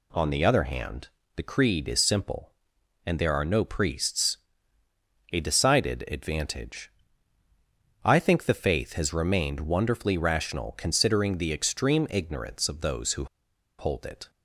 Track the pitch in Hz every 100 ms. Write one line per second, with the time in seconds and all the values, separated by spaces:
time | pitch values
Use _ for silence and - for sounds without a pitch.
0 | _ 90 78 71 87 120 65 65 50 57
1 | - _ _ - - - 127 85 60 60
2 | - 104 - - - _ _ _ _ _
3 | - 82 82 71 76 110 90 - 92 71
4 | - - - - _ _ _ _ _ _
5 | _ _ _ 87 78 - 131 139 69 60
6 | - 71 - 78 71 - 57 - - _
7 | _ _ _ _ _ _ _ _ _ _
8 | 104 147 - 170 - 117 101 80 62 -
9 | 76 82 85 95 76 71 76 87 113 117
10 | 104 90 82 80 - 71 55 - 85 -
11 | 110 104 101 90 82 76 - - 131 156
12 | 156 98 82 69 57 - - 76 78 60
13 | - - 69 _ _ _ _ - 78 67
14 | - - - _